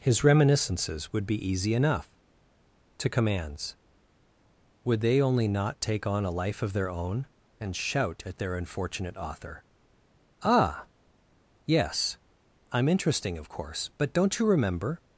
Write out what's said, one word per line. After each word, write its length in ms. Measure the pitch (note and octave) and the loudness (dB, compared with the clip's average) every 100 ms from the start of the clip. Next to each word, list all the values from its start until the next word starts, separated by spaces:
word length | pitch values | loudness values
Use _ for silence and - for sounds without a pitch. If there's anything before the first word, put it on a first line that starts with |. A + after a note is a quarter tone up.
His 220 | C3+ A2+ | 2 4
reminiscences 880 | C#3+ D3+ C#3 C#3+ - F2+ - D#2 - | 6 8 6 4 0 -2 -4 -6 -4
would 140 | A2 G2+ | -4 -2
be 200 | G#2+ F#2+ | -2 -2
easy 280 | F#2 G#2 | 0 0
enough 340 | A2+ D3 G#2 - _ _ _ _ _ _ _ _ - | 2 2 0 -6 _ _ _ _ _ _ _ _ -6
to 100 | B2 | -2
commands 680 | - A2 G2 D2+ C#2+ - - _ _ _ _ _ _ _ _ _ _ | 2 2 0 -4 -10 -12 -14 _ _ _ _ _ _ _ _ _ _
would 180 | B2 A2+ | -2 0
they 200 | A2+ C3+ | 2 2
only 260 | C3+ B2+ A2 | 4 2 2
not 320 | G2+ G2 - | 0 -2 -4
take 280 | - G#2+ G#2 | -4 -2 0
on 180 | G2+ | 0
a 60 | G2 | -2
life 320 | F2 F#2 - | -2 -4 -4
of 100 | A2 | -4
their 160 | G2 F#2 | -2 -2
own 380 | F2 F2+ A2 C3+ _ _ _ | -2 -4 -4 -6 _ _ _
and 160 | G#2 | -8
shout 480 | F2+ - C#3 G#2+ E2 | -6 -2 0 -2 -4
at 120 | F#2+ - | -12 -6
their 180 | F#2+ | -4
unfortunate 600 | F2+ F2 - F#2 - F2+ | -4 -6 -6 -6 -4 -8
author: 480 | F#2+ D2+ - - - _ _ _ _ _ _ _ _ | -6 -10 -10 -14 -16 _ _ _ _ _ _ _ _
"Ah! 460 | G3 A#3+ G2+ D#2+ - _ _ _ _ _ _ _ - | 2 4 4 -2 -16 _ _ _ _ _ _ _ 0
yes. 500 | G2+ G2 - - - _ _ _ _ _ | 0 0 -2 -6 -8 _ _ _ _ _
I'm 180 | B2 C3+ | 0 2
interesting, 480 | F#3 E3 - G2 E2 | 2 2 0 -2 -8
of 140 | D2+ | -10
course, 420 | - D2+ D#2+ - _ | -10 -8 -8 -10 _
but 160 | D3 | -2
don't 260 | E3+ G3 - | 2 0 2
you 80 | A3 | 2
remember...?" 540 | F3+ G2+ F2 G#2+ E3+ _ | 4 2 0 -4 -6 _